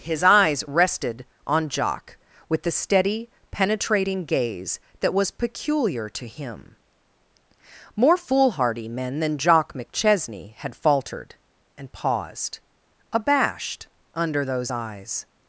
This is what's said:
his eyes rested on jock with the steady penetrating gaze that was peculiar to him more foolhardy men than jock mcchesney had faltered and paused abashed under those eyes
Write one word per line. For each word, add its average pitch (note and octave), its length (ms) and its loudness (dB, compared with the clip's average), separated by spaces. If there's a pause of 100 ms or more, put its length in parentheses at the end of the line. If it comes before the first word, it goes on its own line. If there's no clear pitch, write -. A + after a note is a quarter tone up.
his D#3+ 220 -2
eyes F#3 420 6
rested C#3 600 0 (180)
on D#3 240 0
jock A2+ 500 -4 (280)
with D#3+ 160 -2
the E3+ 80 0
steady G3+ 600 0 (200)
penetrating G3 760 0
gaze A#2+ 540 -2 (220)
that F3 120 0
was F#3+ 300 0
peculiar A#3 680 -2
to - 180 -10
him A2+ 500 -12 (1160)
more C#4 200 6
foolhardy C#3+ 720 2
men B2+ 340 -4
than D3+ 180 0
jock D#3+ 340 4
mcchesney A#2+ 800 -2
had - 220 -10
faltered C3 600 0 (440)
and C3+ 120 -12
paused - 680 -4 (520)
abashed A3 760 -2 (260)
under D#3 320 -2
those B2+ 260 -2
eyes A2 580 -8 (220)